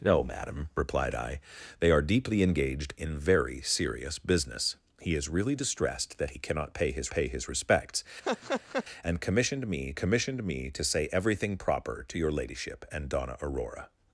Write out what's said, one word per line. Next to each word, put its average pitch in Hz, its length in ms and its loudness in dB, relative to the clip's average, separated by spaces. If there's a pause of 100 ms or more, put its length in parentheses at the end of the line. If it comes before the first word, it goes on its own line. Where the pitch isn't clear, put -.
No, 82 200 6
madam, 71 520 -6
replied 67 380 0
I, 58 260 -4 (400)
they 85 120 6
are 76 100 8
deeply 107 400 2
engaged 73 560 2
in 78 220 -4
very 69 420 4
serious 62 560 -2
business. 64 580 0 (240)
He 85 140 -2
is 73 160 -2
really 101 260 0
distressed - 640 -2
that 76 140 -2
he - 80 -14
cannot 76 340 -4
pay 78 180 2
his - 200 -4
pay 67 180 0
his - 200 -6
respects, - 560 2 (1000)
and 82 180 -2
commissioned 123 460 0
me 69 280 -4
commissioned 120 480 0
me 67 260 -4
to 73 140 -4
say 76 260 0
everything 101 460 0
proper - 520 -2
to 87 100 -4
your 78 140 2
ladyship 67 600 -6
and 73 160 -6
Donna 65 320 -2
Aurora. 67 480 -6 (260)